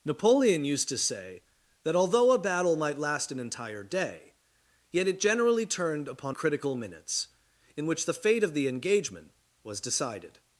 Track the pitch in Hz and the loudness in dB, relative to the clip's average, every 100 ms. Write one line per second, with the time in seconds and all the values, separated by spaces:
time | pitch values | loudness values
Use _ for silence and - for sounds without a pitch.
0 | 151 147 214 269 254 165 143 143 - 127 | -6 0 4 6 4 2 0 -2 -2 -2
1 | - 113 92 90 _ _ _ _ 156 170 | -4 -4 -10 -16 _ _ _ _ 0 2
2 | 185 226 240 254 190 180 180 156 151 143 | 4 6 6 4 2 2 2 2 0 -2
3 | 147 147 - 131 120 - 117 104 101 113 | -2 -2 -4 -6 -8 -8 -10 -10 -6 -4
4 | 139 85 - _ _ _ _ _ _ 170 | -4 -6 -20 _ _ _ _ _ _ 0
5 | 190 190 208 233 233 233 220 - 170 151 | 0 2 2 4 4 2 0 -2 -2 -2
6 | 139 131 139 127 160 143 143 131 104 80 | -6 -8 -6 -2 0 0 -2 -4 -6 -12
7 | - - - _ _ _ _ - 156 156 | -6 -6 -6 _ _ _ _ -6 -2 -2
8 | - 160 214 226 202 147 135 127 175 208 | -2 0 2 2 2 0 -2 -2 2 2
9 | 135 87 78 _ _ _ 107 101 123 - | 0 -12 -18 _ _ _ -12 -10 -4 -4
10 | 135 104 - _ _ | -4 -8 -14 _ _